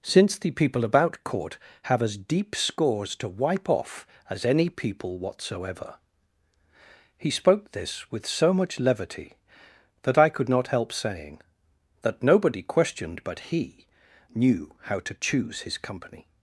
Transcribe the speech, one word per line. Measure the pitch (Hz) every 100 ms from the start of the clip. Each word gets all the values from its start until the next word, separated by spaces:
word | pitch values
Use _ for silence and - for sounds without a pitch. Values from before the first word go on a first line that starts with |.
Since | - 185 196 -
the | 170
people | - 147 123
about | 113 139 165 -
court | - 98 82 - - -
have | - 123
as | 113 101
deep | 95 170 202
scores | - - - 151 104 104 -
to | 107
wipe | 95 139 190 -
off, | - - - - - -
as | 92
any | 120 147 170
people | - 113 - 92 90
whatsoever. | 92 - - 95 92 87 - - _ _ _ _ _ _ _ _ - - _ _
He | 151
spoke | - - 202 -
this | 98 92 - -
with | 87
so | - - 165
much | 185 185 -
levity, | 127 120 110 - - _ _ - - _ _ _
that | - 131
I | 156
could | - 120
not | 127 127
help | 123 117
saying, | - 110 90 73 78 _ _ _ _ _ _
that | 113 -
nobody | 123 202 180 101
questioned | - - 160 - 80 80
but | - - -
he | 85 - _ _ _ _ _ _
knew | 110 127 95 76 _
how | - 98
to | -
choose | - - 139 - -
his | - -
company. | - 92 - - _ _